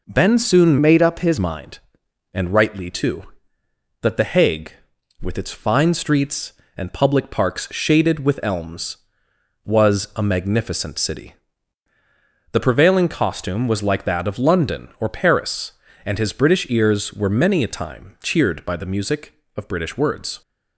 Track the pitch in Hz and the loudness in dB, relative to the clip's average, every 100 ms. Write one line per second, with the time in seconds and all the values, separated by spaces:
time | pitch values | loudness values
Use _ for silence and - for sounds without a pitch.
0 | - 117 185 233 - 180 170 143 151 165 | -2 2 4 4 4 6 6 6 6 6
1 | 165 165 175 147 87 78 67 - _ _ | 4 2 0 0 -2 -4 -12 -20 _ _
2 | _ _ _ 92 90 104 110 101 90 - | _ _ _ -6 0 2 2 -2 -10 -4
3 | 135 80 - - _ _ _ _ _ _ | -4 -4 -12 -20 _ _ _ _ _ _
4 | 113 - 107 180 139 80 80 - _ _ | -2 0 0 2 2 0 -10 -20 _ _
5 | _ _ 90 98 90 - - 120 165 165 | _ _ -6 -4 -8 -6 0 2 2 0
6 | - 147 139 - - _ _ - 90 - | 0 0 0 -6 -10 _ _ -10 -10 0
7 | 139 139 - - 92 - - - - 156 | 2 2 -2 -2 -2 -2 -10 -8 2 2
8 | 160 160 135 139 104 90 82 85 - - | 2 0 -2 -2 -4 -4 -6 -10 -10 -12
9 | _ _ _ _ _ _ - 110 107 101 | _ _ _ _ _ _ 0 4 4 2
10 | - - 104 92 95 107 - - 80 - | -4 -4 0 0 0 -2 -2 -6 -6 -4
11 | - 80 - _ _ _ _ _ _ _ | -6 -6 -12 _ _ _ _ _ _ _
12 | _ _ _ _ _ 113 131 120 170 185 | _ _ _ _ _ 0 0 4 4 4
13 | 170 - 101 - - 95 123 107 101 98 | 0 0 -2 -2 -6 -4 0 0 0 0
14 | - 87 90 101 135 185 120 69 60 _ | -2 -2 -4 0 2 2 0 -4 -10 _
15 | 110 - 175 123 - - - _ _ _ | -6 0 2 2 -2 -8 -10 _ _ _
16 | - 104 107 - 143 180 - 117 107 104 | -6 -2 -2 2 2 2 0 2 2 2
17 | - 98 98 107 180 190 113 - 80 60 | -4 -4 -2 0 0 0 -2 -6 -10 -12
18 | 98 _ - 165 113 76 - 87 92 98 | -20 _ -4 0 0 -2 -6 -6 -4 -4
19 | 98 147 - _ _ - - 90 82 - | -4 -6 -8 _ _ -14 -8 -6 -6 -2
20 | 143 82 - - _ _ _ | -4 -4 -10 -12 _ _ _